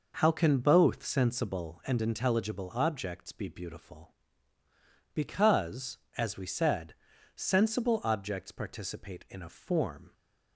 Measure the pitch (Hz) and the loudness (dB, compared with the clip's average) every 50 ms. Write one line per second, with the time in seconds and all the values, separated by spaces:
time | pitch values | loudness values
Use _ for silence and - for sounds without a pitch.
0 | _ _ - - - 160 160 - 165 151 143 131 131 143 151 180 175 127 - - | _ _ -2 2 4 4 4 4 4 4 4 4 6 6 8 8 8 6 4 0
1 | - - - 139 127 120 - - 123 95 95 90 85 80 85 - - - 131 117 | -8 -2 0 2 2 2 2 -2 -4 -2 -2 -4 -4 -6 -10 -10 -4 -2 -2 0
2 | 110 113 113 - 131 127 117 117 101 107 98 98 95 90 101 120 139 165 151 131 | 0 -2 -2 0 0 0 0 0 0 -2 -6 -6 -8 -6 -2 -2 -2 -2 -2 -4
3 | - 90 87 - _ - - _ 101 87 - - 90 85 80 78 _ - 76 78 | -6 -8 -8 -8 _ -18 -8 _ -8 -8 -6 -8 -10 -8 -10 -12 _ -18 -20 -20
4 | 82 _ _ _ _ _ _ _ _ _ _ _ _ _ _ _ _ _ _ _ | -20 _ _ _ _ _ _ _ _ _ _ _ _ _ _ _ _ _ _ _
5 | _ _ _ 156 143 - - - 202 220 175 107 87 82 92 131 - - - _ | _ _ _ -4 -4 -4 0 4 4 6 6 4 2 -2 -6 -8 -10 -10 -12 _
6 | _ _ _ - 120 104 - - 95 - - - 165 156 113 82 80 82 - _ | _ _ _ -4 -4 -4 -4 -8 -8 -8 -4 0 0 0 0 -2 -6 -12 -18 _
7 | _ _ _ _ _ _ _ - - - - 185 214 220 - 254 220 240 226 220 | _ _ _ _ _ _ _ -10 -4 0 2 4 2 2 0 -2 0 0 -2 0
8 | - 113 110 101 98 104 101 95 - - - - 104 92 - - 98 - - - | 2 0 0 0 -2 -4 -4 -4 -6 -10 -8 -8 -8 -8 -8 -10 -8 -8 -8 -10
9 | - 101 92 87 - _ - 95 87 82 - - - - 180 170 123 85 71 76 | -10 -10 -12 -12 -12 _ -12 -12 -12 -12 -14 -18 -4 -2 0 0 0 -2 -4 -10
10 | - - _ _ _ _ _ _ _ _ _ | -16 -20 _ _ _ _ _ _ _ _ _